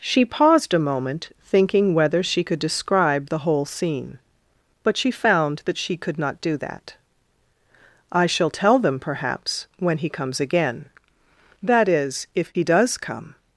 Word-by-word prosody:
She 255 -2 +3
paused 305 - +4
a 175 - +4
moment 140 0 -4 0.2
thinking 195 -1 +3
whether 160 +2 +2
she 175 -1 0
could 170 -1 -4
describe 155 -2 +1
the 160 0 -3
whole 150 -2 0
scene; 155 -4 -6 0.6
but 220 - +1
she 260 -2 +1
found 160 -11 +1
that 180 - -2
she 180 -3 -4
could 165 0 -7
not 140 -4 -4
do 160 -3 -2
that. - - -11 1.1
"I 175 0 +3
shall 170 -1 +1
tell 205 - +4
them, 135 - 0
perhaps, - - -4
when 175 -4 0
he 165 - -4
comes 135 -2 -6
again; 155 +4 -1 0.8
that 230 -4 +4
is, 140 -6 -1
if 170 -2 -2
he 175 - -1
does 195 +9 +3
come." - - -11
170 Hz, 160 wpm, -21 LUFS, 150-190 Hz, 1.1 s, paused